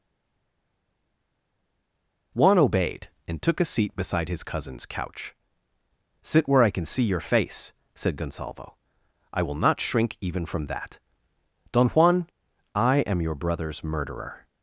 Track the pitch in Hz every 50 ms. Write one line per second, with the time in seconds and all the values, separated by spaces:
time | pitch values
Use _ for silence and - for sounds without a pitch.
0 | _ _ _ _ _ _ _ _ _ _ _ _ _ _ _ _ _ _ _ _
1 | _ _ _ _ _ _ _ _ _ _ _ _ _ _ _ _ _ _ _ _
2 | _ _ _ _ _ _ _ 113 135 185 202 190 151 107 85 95 90 78 50 -
3 | - - _ _ _ - 85 76 - 165 160 - 175 - - - 104 104 _ -
4 | 92 - - 85 85 90 90 80 - - - 80 73 73 65 58 - _ - -
5 | 62 - _ - - - _ _ _ _ _ _ _ _ _ _ _ _ _ _
6 | _ _ _ _ _ - - 156 - - 139 135 120 107 - 95 82 - - -
7 | 123 107 92 82 - - 123 113 87 - - - - - _ _ _ _ _ -
8 | - 92 76 76 80 71 - - 71 57 - - - - _ _ _ _ _ _
9 | _ _ _ _ _ _ - 92 90 - - 73 98 143 160 - - - - 120
10 | 113 113 - _ - 90 80 92 82 - - 82 76 65 65 - - - - -
11 | _ _ _ _ _ _ _ _ _ _ _ _ _ _ - 117 127 117 - 156
12 | 165 175 175 180 170 _ _ _ _ _ _ _ _ _ _ 104 113 123 135 143
13 | - - 98 87 82 80 78 71 87 85 85 80 82 78 76 - - 78 78 78
14 | 71 67 65 57 55 - - - _ _ _ _